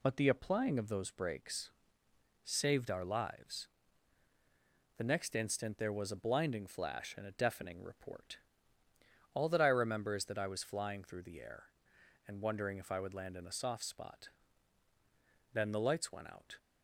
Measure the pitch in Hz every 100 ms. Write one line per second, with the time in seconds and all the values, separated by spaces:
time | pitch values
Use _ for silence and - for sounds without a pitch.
0 | 135 - 139 127 - 196 262 131 107 101
1 | 92 - 90 73 - - - _ _ _
2 | _ _ _ _ - - 143 143 117 92
3 | 90 110 104 - - - - _ _ _
4 | _ _ _ _ _ _ _ _ _ -
5 | 117 160 - 113 110 - 113 104 107 104
6 | 101 98 113 131 160 113 95 - 82 62
7 | - - 101 - 120 - 87 87 90 -
8 | - - _ - _ _ _ _ _ _
9 | - - _ 127 160 170 147 127 113 110
10 | 104 104 - 104 98 95 - 101 101 101
11 | 90 90 90 82 58 - - _ _ _
12 | - _ - 101 110 107 101 98 92 95
13 | 95 95 92 90 87 - 127 113 - -
14 | - - - _ _ _ _ _ _ _
15 | _ _ _ _ _ 117 104 107 120 165
16 | - - 80 - _ - _ _